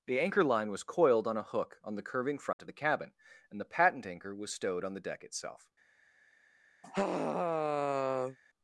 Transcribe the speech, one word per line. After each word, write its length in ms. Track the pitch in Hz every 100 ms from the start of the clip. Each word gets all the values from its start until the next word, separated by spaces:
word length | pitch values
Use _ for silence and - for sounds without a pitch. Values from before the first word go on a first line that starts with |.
| -
The 120 | 127
anchor 240 | 160 202
line 280 | 156 113 107
was 120 | 95
coiled 440 | - - 151 113 110
on 100 | 110
a 60 |
hook 360 | - 113 87 -
on 100 | -
the 80 | 101
curving 380 | - 131 127 143
front 240 | - -
of 80 | -
the 60 |
cabin, 420 | - 147 139 - _ - - _
and 80 | 104
the 140 | -
patent 340 | - 180 139 101
anchor 280 | 87 98
was 180 | 101 104
stowed 320 | - 104 90
on 80 | 95
the 80 | 98
deck 240 | 85 76
itself. 460 | - - - - - _ _ _ _ _ _ _ _ _ _ _ - - 196 180 160 175 175 160 151 147 143 139 135 131 127 131 _ _